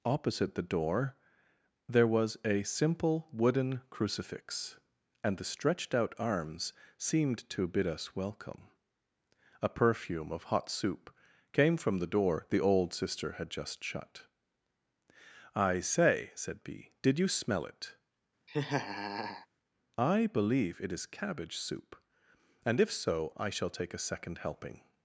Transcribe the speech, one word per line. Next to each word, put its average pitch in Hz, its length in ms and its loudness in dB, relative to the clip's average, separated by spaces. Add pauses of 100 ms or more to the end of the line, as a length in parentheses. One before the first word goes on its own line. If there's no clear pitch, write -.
Opposite 117 520 0
the 92 80 -2
door, 90 520 0 (720)
there 120 200 6
was 113 360 2
a 101 200 2
simple 160 680 0
wooden 127 500 2 (100)
crucifix, - 880 -4 (440)
and 101 140 0
the 92 60 -8
stretched - 500 -2
out 120 240 0
arms 85 560 -2 (240)
seemed 147 540 0
to 95 160 0
bid 95 180 2
us 80 300 -4
welcome. - 560 -8 (880)
A 104 80 2
perfume 85 640 0
of 85 140 -6
hot - 240 0
soup - 440 -4 (400)
came 160 240 6
from 98 220 0
the 87 80 -2
door 95 420 2
the 104 100 4
old 92 360 4
Sister - 380 -4
had 82 180 -8
just - 320 -8
shut. - 420 -10 (1300)
"I 92 280 2
say!" 117 520 2
said - 300 -8
B, - 260 -12 (140)
"did 135 160 4
you 185 80 2
smell 95 360 -2
it? - 320 -12 (2000)
I 196 300 2
believe 110 520 0
it 92 120 -4
is - 160 -8
cabbage - 500 -8
soup, - 380 -8 (680)
and 120 160 2
if 214 120 4
so, 80 440 -2
I 104 140 -4
shall 92 200 -4
take - 240 -6
a - 100 -8
second - 340 -8
helping." - 460 -10 (200)